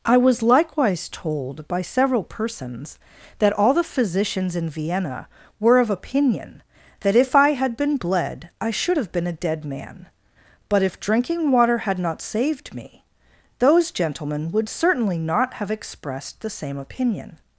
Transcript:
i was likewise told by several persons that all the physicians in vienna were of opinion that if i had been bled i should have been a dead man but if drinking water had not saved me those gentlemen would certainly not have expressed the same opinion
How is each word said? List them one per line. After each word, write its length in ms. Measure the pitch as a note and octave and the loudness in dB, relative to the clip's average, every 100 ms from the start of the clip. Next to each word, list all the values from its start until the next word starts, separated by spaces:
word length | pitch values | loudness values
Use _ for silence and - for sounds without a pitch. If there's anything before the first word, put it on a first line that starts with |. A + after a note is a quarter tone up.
i 140 | - B3 | 4 4
was 240 | B3+ B3 | 4 2
likewise 680 | A3+ B3+ E4 - B3 F3+ - | 4 4 2 0 0 0 -6
told 580 | - E3 D3+ C3 C#3+ - | -8 -4 -4 -6 -10 -6
by 160 | F3+ | -6
several 400 | F3+ - C4+ B3 | -2 0 2 0
persons 760 | - - A3+ - B2 B2 D3+ - _ - - - | -2 -6 -6 -6 -10 -10 -12 -16 _ -20 -20 0
that 160 | G#3 | 0
all 180 | - G#3+ | 4 4
the 120 | C#4+ | 4
physicians 720 | E4+ - G#3+ F3 G#3 F#3+ F#3 | 0 -2 0 0 -2 -2 -2
in 120 | E3+ E3 | -2 -4
vienna 600 | D3+ D#3 F3+ E3+ B2 - _ - _ | -4 -4 -2 -4 -8 -12 _ -20 _
were 180 | A3 B3+ | 4 6
of 140 | A3 | 4
opinion 720 | G3+ - C4+ C#4+ F#3 - - _ _ - _ | -2 -2 2 2 0 -4 -18 _ _ -20 _
that 140 | G3 | 4
if 200 | G#3 C4 | 4 6
i 160 | C#4 C#4+ | 4 4
had 260 | C4 C4 A3+ | 2 -2 0
been 200 | D4 C#4+ | -2 0
bled 520 | E3+ F#3 C3+ B2 - _ | 0 0 -2 -8 -14 _
i 120 | A3 | -4
should 260 | G#3+ - E4+ | -2 0 0
have 160 | G3 | 0
been 140 | F3 F3 | -2 -2
a 60 | |
dead 340 | E3 E3+ D#3+ D3 | -2 -4 -4 -6
man 420 | C3+ - - - _ _ _ _ _ _ | -10 -12 -16 -20 _ _ _ _ _ _
but 120 | G3+ | 0
if 180 | F#3+ - | 0 -2
drinking 520 | - A3+ B3 E4+ D#4 | -2 0 0 -2 2
water 280 | B3 A#3 A#3 | 4 4 2
had 180 | G#3+ F#3 | -2 -2
not 240 | F3 D#3+ | -2 -4
saved 520 | - G#3+ C#4+ D4 - | -6 -2 -2 -4 -10
me 300 | - G2+ _ _ _ _ _ _ _ | -14 -16 _ _ _ _ _ _ _
those 340 | B3+ E4+ E4 | 4 4 2
gentlemen 600 | - D#3+ C#3+ D3 D3 D#3+ | -2 -2 -2 -6 -4 -2
would 180 | G#3 G#3+ | -2 -4
certainly 480 | - F4 C#4+ G#3+ E3+ | 0 0 2 0 -2
not 340 | D#3+ F3 B3 - | 0 0 0 -4
have 100 | F#3+ | -6
expressed 680 | G#3+ - - D3 C3+ - - | -6 -8 -12 -8 -8 -10 -10
the 100 | A3 | -10
same 280 | - C#3+ C#3 | -8 -8 -8
opinion 600 | C3+ - B3+ E3+ - - _ | -10 -2 -2 -2 -8 -18 _